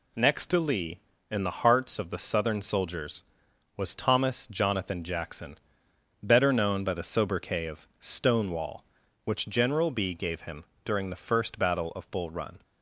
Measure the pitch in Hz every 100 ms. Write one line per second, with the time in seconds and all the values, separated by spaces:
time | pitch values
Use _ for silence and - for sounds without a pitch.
0 | _ - 123 - - 175 156 107 82 -
1 | _ _ _ 107 92 - 120 123 127 -
2 | 90 104 - 107 110 104 - 101 90 85
3 | 76 - _ _ _ _ _ - 95 -
4 | - 127 131 - - 101 101 98 - 90
5 | 85 85 85 - 78 73 _ _ _ _
6 | _ _ 101 120 139 127 104 98 95 85
7 | - 113 101 95 - 90 82 78 - _
8 | - - 131 117 101 82 80 82 _ _
9 | _ _ - 107 - 120 123 151 170 117
10 | 95 85 87 82 - 76 - _ - 104
11 | 95 90 - 113 110 - 92 87 82 -
12 | - 98 85 82 76 90 _ _